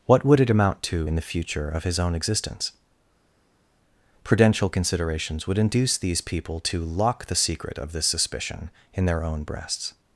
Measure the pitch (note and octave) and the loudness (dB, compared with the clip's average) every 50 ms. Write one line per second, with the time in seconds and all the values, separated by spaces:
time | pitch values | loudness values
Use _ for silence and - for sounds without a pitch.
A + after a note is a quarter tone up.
0 | _ - B2+ B2+ - C3+ D3 C3+ C3+ A#2 A2 G#2+ G2+ G2 - - - - - E2 | _ 6 4 6 8 6 6 6 6 4 6 4 4 4 2 -2 -6 -4 -4 -2
1 | D#2 D#2+ D#2+ E2 - - - E2+ D#2+ - - D2+ D2 D2+ D#2 D#2+ - F#2+ E2+ F2+ | -2 0 -2 -2 -2 -2 -4 -4 -4 -4 -6 -6 -4 -2 -4 -2 -2 -2 -2 0
2 | F2+ F2 E2+ E2 - - G#2+ - - - - - - - - _ _ _ _ _ | 0 0 0 -2 -2 -2 -2 -2 -4 -6 -8 -8 -8 -8 -8 _ _ _ _ _
3 | _ _ _ _ _ _ _ _ _ _ _ _ _ _ _ _ _ _ _ _ | _ _ _ _ _ _ _ _ _ _ _ _ _ _ _ _ _ _ _ _
4 | _ _ _ _ _ - A#2 G#2 A2+ A2 G#2 - G2+ F#2 - F#2+ F2 - - E2+ | _ _ _ _ _ 2 6 6 8 6 6 4 0 0 0 0 0 0 0 0
5 | E2+ D#2+ D#2+ D#2 - - D#2 D#2 - - F#2+ G#2 G#2+ G#2 - B2 C3 B2 - - | 0 -2 -2 -4 -4 -6 -6 -6 -4 -2 0 2 2 2 2 2 0 0 -2 -2
6 | - F#2 F2 - - - F#2 F2 - - D#2+ E2 - - - F2 E2 E2 E2 F2+ | -2 -2 -2 -2 -4 -4 -6 -6 -4 -6 -8 -6 -6 -4 -4 -4 -4 -4 -2 0
7 | G#2+ A#2+ B2 - - - F2+ - - - E2 - - - - - - D2+ E2 D#2+ | 0 0 0 -2 -6 -4 -2 -2 0 -2 -2 -6 -8 -10 -8 -8 -10 -8 -6 -4
8 | D#2 - - - - - - A#1+ - - - - D#2+ D#2+ _ _ _ _ _ G2 | -2 -2 0 -2 -4 -4 -4 -8 -8 -8 -10 -10 -12 -14 _ _ _ _ _ 0
9 | F#2 F2+ E2+ D#2+ E2 D#2+ D#2+ D2+ D2 - - D#2+ D#2 - - - - - - _ | 0 2 2 0 -2 -2 -4 -4 -6 -8 -10 -10 -8 -8 -8 -8 -8 -12 -12 _
10 | _ _ _ | _ _ _